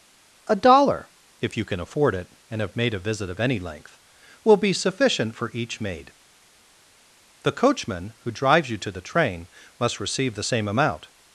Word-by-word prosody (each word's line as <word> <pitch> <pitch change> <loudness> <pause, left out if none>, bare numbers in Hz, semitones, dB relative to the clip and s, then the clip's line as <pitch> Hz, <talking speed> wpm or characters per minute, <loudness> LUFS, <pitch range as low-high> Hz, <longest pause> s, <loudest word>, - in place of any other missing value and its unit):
A 215 - +3
dollar, 260 +6 +6 0.3
if - - -4
you - - -2
can - - -6
afford 145 -10 0
it 90 -1 -11 0.2
and 110 -1 -6
have 100 -4 -5
made 120 -2 0
a 100 +2 -7
visit 105 -4 -4
of 95 - -11
any 120 -2 0
length, 85 -4 -14 0.4
will 215 -2 +8
be 200 -2 +1
sufficient 175 - +1
for 115 0 -6
each 120 0 -6
maid. 95 -6 -9 1.3
The - - +1
coachman 100 +6 0
who 120 - -7
drives 135 +4 +3
you 110 - -5
to 105 - -7
the 95 -1 -12
train 95 - -1 0.3
must - - -1
receive 130 -5 -2
the 105 - -3
same 110 -5 0
amount. 100 - 0
115 Hz, 180 wpm, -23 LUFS, 100-150 Hz, 1.3 s, will